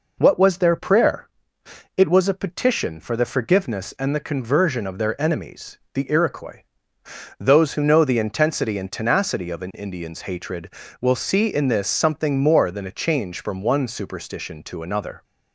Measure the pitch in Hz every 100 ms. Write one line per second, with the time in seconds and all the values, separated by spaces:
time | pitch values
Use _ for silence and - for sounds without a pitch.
0 | _ _ 156 180 190 180 175 170 - 208
1 | 170 - - _ _ _ - - _ -
2 | 175 185 185 185 175 - - - 92 80
3 | - 117 120 131 113 185 185 101 - -
4 | 135 147 - 143 113 147 180 123 98 92
5 | 107 110 156 131 78 - - - _ -
6 | 139 151 160 - 82 - _ _ _ _
7 | - - - - 104 151 156 - 147 156
8 | 139 117 107 - 156 - 113 101 95 -
9 | 113 160 202 110 87 82 92 - 101 90
10 | 82 82 - 90 - 90 85 - - -
11 | 127 127 - 196 220 147 135 110 98 -
12 | 160 151 151 135 147 160 95 98 95 -
13 | - 151 92 90 - 95 104 143 131 -
14 | 98 90 - 92 - 78 - 85 82 104
15 | 87 - _ _ _